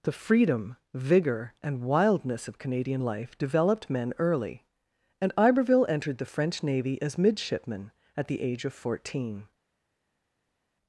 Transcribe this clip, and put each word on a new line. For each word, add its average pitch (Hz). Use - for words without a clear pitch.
The 160
freedom, 135
vigor, 131
and 131
wildness 143
of 110
Canadian 127
life 117
developed 165
men 123
early, 139
and 190
Iberville 254
entered 147
the 127
French 156
Navy 135
as 147
midshipman 117
at 143
the 147
age 123
of 135
fourteen. 113